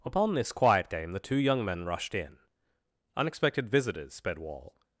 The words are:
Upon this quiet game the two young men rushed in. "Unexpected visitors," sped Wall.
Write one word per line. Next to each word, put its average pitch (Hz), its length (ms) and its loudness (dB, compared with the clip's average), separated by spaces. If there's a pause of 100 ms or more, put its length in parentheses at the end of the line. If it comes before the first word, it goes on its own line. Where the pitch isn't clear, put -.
Upon 202 300 2
this 127 180 0
quiet 104 380 4
game 82 220 -6
the 92 80 -4
two - 160 -4
young 135 280 2
men 87 220 -2
rushed 87 300 -4
in. 82 220 -6 (760)
"Unexpected 143 540 -2
visitors," 101 440 0
sped 82 260 -6
Wall. 73 360 -12 (240)